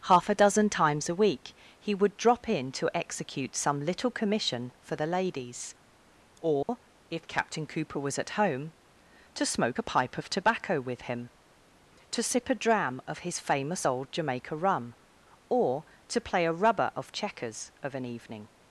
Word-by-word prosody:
Half 180 Hz, 0 st, +7 dB
a 210 Hz, -, +4 dB
dozen 205 Hz, +1 st, +7 dB
times 150 Hz, -4 st, +3 dB
a 170 Hz, -, 0 dB
week 210 Hz, 0 st, +2 dB, 0.3 s
he 210 Hz, -, -1 dB
would 205 Hz, -1 st, +2 dB
drop 235 Hz, 0 st, +4 dB
in 135 Hz, -, 0 dB
to -, -, 0 dB
execute 145 Hz, -6 st, -4 dB
some 145 Hz, -2 st, +1 dB
little 180 Hz, +9 st, 0 dB
commission 200 Hz, -, 0 dB
for 160 Hz, -, -6 dB
the 150 Hz, 0 st, -1 dB
ladies, 160 Hz, -8 st, -3 dB, 0.7 s
or, 165 Hz, -, 0 dB, 0.3 s
if 165 Hz, -1 st, -6 dB
Captain 155 Hz, -2 st, -2 dB
Cooper 155 Hz, -1 st, -5 dB
was 140 Hz, -2 st, -2 dB
at -, -, -3 dB
home, 160 Hz, -7 st, 0 dB, 0.6 s
to 295 Hz, -, +1 dB
smoke 260 Hz, -, +1 dB
a 230 Hz, -, -3 dB
pipe 125 Hz, -, +1 dB
of 155 Hz, -, -7 dB
tobacco 215 Hz, -4 st, +2 dB
with 125 Hz, -2 st, -7 dB
him, 120 Hz, -1 st, -7 dB, 0.8 s
to 235 Hz, -, 0 dB
sip 250 Hz, +2 st, +1 dB
a 265 Hz, -, +4 dB
dram 205 Hz, -, +2 dB
of -, -, -6 dB
his 175 Hz, -1 st, -4 dB
famous 145 Hz, +7 st, 0 dB
old 130 Hz, +1 st, 0 dB
Jamaica 140 Hz, -3 st, -3 dB
rum, 160 Hz, -8 st, 0 dB, 0.6 s
or 130 Hz, +5 st, +2 dB, 0.3 s
to 235 Hz, -, +1 dB
play 190 Hz, -5 st, +1 dB
a 165 Hz, -, +2 dB
rubber 220 Hz, +6 st, +4 dB
of -, -, -8 dB
checkers 125 Hz, -, -6 dB
of 140 Hz, -1 st, -7 dB
an 130 Hz, -1 st, -5 dB
evening. 115 Hz, -2 st, -11 dB
165 Hz, 170 wpm, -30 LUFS, 135-205 Hz, 0.8 s, Half